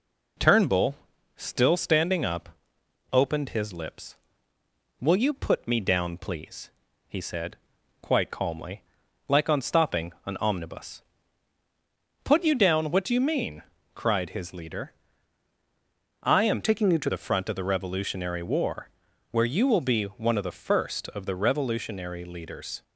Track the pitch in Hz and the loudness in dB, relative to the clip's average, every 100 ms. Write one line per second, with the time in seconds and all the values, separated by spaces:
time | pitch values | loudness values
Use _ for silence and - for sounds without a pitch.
0 | _ _ _ _ - 214 160 92 120 139 | _ _ _ _ 4 4 4 4 2 -2
1 | _ _ _ _ - - 127 175 - 156 | _ _ _ _ -10 2 4 4 2 2
2 | 170 185 104 85 - _ _ _ _ _ | 2 0 0 -2 -6 _ _ _ _ _
3 | _ 127 139 151 143 110 107 90 80 - | _ 2 4 0 -2 -4 -4 -6 -8 -10
4 | - - _ _ _ _ _ _ _ _ | -20 -20 _ _ _ _ _ _ _ _
5 | 135 190 269 277 - 180 - 120 92 90 | 0 2 2 -2 -2 -2 0 -2 2 2
6 | 87 85 - 82 - - - _ _ _ | 0 -4 -6 -6 -8 -16 -18 _ _ _
7 | _ 98 - 85 87 - _ _ _ _ | _ -8 -6 -6 -8 -10 _ _ _ _
8 | - 120 92 - 90 82 87 92 _ _ | 0 0 0 -4 -4 -4 -10 -12 _ _
9 | _ _ - 139 151 147 - 165 160 85 | _ _ 0 0 2 -2 2 0 2 -2
10 | 85 - - 98 107 95 85 - - - | -4 -10 -10 -2 -2 -2 -4 -10 -14 -18
11 | _ _ _ _ _ _ _ _ _ _ | _ _ _ _ _ _ _ _ _ _
12 | _ _ - 311 330 269 190 160 156 180 | _ _ 4 4 4 4 4 4 2 0
13 | 190 247 277 311 92 76 - _ _ - | 0 0 0 -2 -4 -8 -18 _ _ -4
14 | 117 101 90 104 87 90 80 92 139 _ | 0 0 0 -6 -8 -10 -8 -8 -10 _
15 | _ _ _ _ _ _ _ _ _ _ | _ _ _ _ _ _ _ _ _ _
16 | _ _ 123 165 226 113 147 220 202 165 | _ _ 2 4 4 0 0 2 4 2
17 | - 92 - 98 95 95 92 95 95 92 | 0 -4 0 0 0 -4 0 -2 -2 -4
18 | 98 95 90 87 87 151 120 82 - _ | -4 -4 -4 -4 -2 -2 -2 -4 -12 _
19 | _ _ _ 113 120 147 269 208 131 113 | _ _ _ 0 0 2 2 2 2 0
20 | 101 - 113 113 92 - - 202 - - | 0 -2 0 0 -2 -8 0 0 0 -8
21 | - 104 95 92 107 143 131 113 - 98 | -8 -8 -6 0 0 0 -2 -4 -6 -8
22 | 90 87 87 87 82 76 - - _ | -6 -8 -8 -10 -10 -12 -12 -14 _